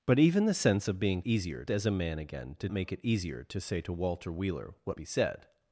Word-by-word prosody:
But 130 0 +6
even 170 +7 +8
the 215 - +5
sense 100 - +4
of 100 -3 -1
being 95 -3 +1
easier 90 - -1
as 100 +1 +1
a 110 - +4
man 85 -5 -1
again 70 -3 -9
did 100 -1 -4
make 95 -2 -3
it - - -5
easier 90 - -1
to - - -7
say 85 - -3
to 90 - -7
Walter 90 0 -3
Wheeler 95 0 -4
what - - -5
be - - -12
said. - - -1
95 Hz, 240 wpm, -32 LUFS, 85-105 Hz, -, even